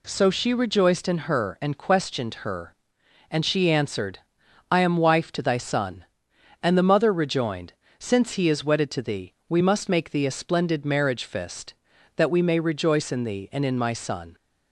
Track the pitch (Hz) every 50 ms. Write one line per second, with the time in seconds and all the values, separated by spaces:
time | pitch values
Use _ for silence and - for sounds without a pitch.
0 | _ - - - 202 190 185 - - 240 247 233 254 220 - 208 185 180 180 -
1 | - 185 175 165 - 165 160 127 107 95 87 _ 147 147 143 - - - 190 190
2 | - - - - 123 113 - - - 110 95 87 85 - _ _ _ _ _ _
3 | _ _ _ _ _ _ - 160 156 - - 196 180 170 156 147 143 - - -
4 | 107 98 92 - _ _ _ _ _ _ _ _ _ _ 180 180 180 175 175 170
5 | 165 160 160 165 160 - - - 135 139 123 123 - - - 120 104 92 90 92
6 | - _ _ _ _ _ _ _ _ _ - _ - 170 180 180 180 190 196 208
7 | 226 220 196 165 156 135 - 139 120 110 95 90 87 - _ _ _ _ _ _
8 | - - 247 247 240 - - - 180 160 151 143 135 147 151 151 151 131 - 139
9 | 113 - 107 95 92 92 _ _ _ _ 165 175 180 185 202 208 - - 185 170
10 | 160 - - 147 143 135 - - - - 175 170 175 165 165 156 139 143 143 143
11 | 143 139 127 113 - - - 98 87 87 - - - - _ _ _ _ _ _
12 | _ _ _ - 165 135 170 175 175 175 165 165 160 165 156 143 - 165 151 156
13 | - - 139 123 120 113 101 98 98 - - 139 143 131 127 123 120 117 117 -
14 | - - 107 90 85 82 82 _ _ _ _ _ _ _